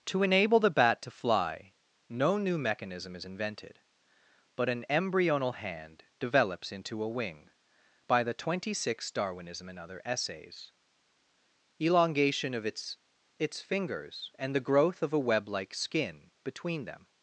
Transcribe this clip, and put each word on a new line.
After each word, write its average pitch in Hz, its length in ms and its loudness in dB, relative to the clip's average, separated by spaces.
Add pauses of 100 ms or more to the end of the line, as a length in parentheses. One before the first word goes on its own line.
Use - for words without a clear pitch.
To 190 180 0
enable 196 360 6
the 202 120 6
bat 120 320 6
to 120 80 -12
fly, 98 600 0 (360)
no 139 280 0
new 190 200 -2
mechanism 95 580 -4
is 85 80 -12
invented, 101 560 -8 (760)
but 123 120 0
an 120 220 -2
embryonal 160 680 2
hand 80 480 -10 (160)
develops 120 520 2
into 104 300 -8
a 110 80 -2
wing 101 400 -6 (580)
by 120 160 4
the 117 100 -2
twenty 185 520 -4
six - 260 -4
Darwinism 90 580 -6
and 90 100 -12
Other 87 260 -12
Essays. - 680 -8 (1080)
elongation 156 720 4
of 110 120 -4
its - 320 -6 (420)
its - 200 -4
fingers 123 800 -6
and 135 160 -4
the 131 100 0
growth 147 380 4
of 147 80 -2
a 151 80 2
web 110 300 2
like 98 260 -4
skin 92 560 -6 (140)
between 160 400 -6
them. 82 240 -14 (140)